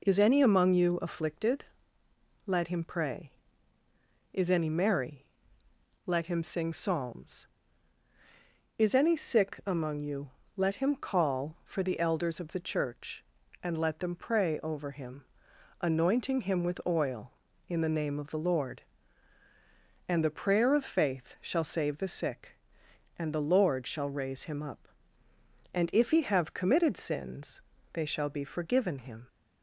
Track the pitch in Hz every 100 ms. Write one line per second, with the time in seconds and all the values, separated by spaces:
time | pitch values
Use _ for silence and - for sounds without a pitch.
0 | - 185 208 285 262 196 185 180 175 175
1 | 165 - 156 - 220 277 - _ _ _
2 | _ _ _ _ - 180 165 175 160 -
3 | 151 - 160 _ _ _ _ _ _ _
4 | _ _ _ - 175 180 160 156 202 170
5 | 127 143 _ _ _ _ _ _ _ _
6 | - 175 165 170 165 175 165 160 - 160
7 | 127 - - - - _ _ _ _ _
8 | _ _ - - _ _ _ - 214 254
9 | 311 330 - 226 190 - - 170 156 147
10 | 147 139 143 _ _ - 190 196 277 277
11 | - 190 151 131 147 - _ - 180 -
12 | 165 160 170 160 160 180 - 190 131 -
13 | - - _ _ _ - 180 160 160 156
14 | 180 175 - 226 180 156 160 151 147 143
15 | 127 135 - _ _ - - _ 175 160
16 | 170 240 - 262 185 185 175 175 185 165
17 | 139 117 127 _ _ _ _ 170 160 156
18 | 151 143 147 156 165 170 131 117 _ _
19 | _ _ _ _ _ _ _ _ _ _
20 | - 170 156 - 208 202 247 294 - -
21 | 147 131 - - - 170 160 165 147 147
22 | 190 - 156 120 - - _ _ - _
23 | _ - 160 151 147 185 190 131 127 -
24 | 143 139 135 135 - 147 147 113 - _
25 | _ _ _ _ _ _ - 175 170 214
26 | 240 320 277 196 156 - 185 302 330 -
27 | - 139 131 131 143 - - _ _ -
28 | 151 - 147 143 139 - 170 254 196 139
29 | 123 113 120 _ _ _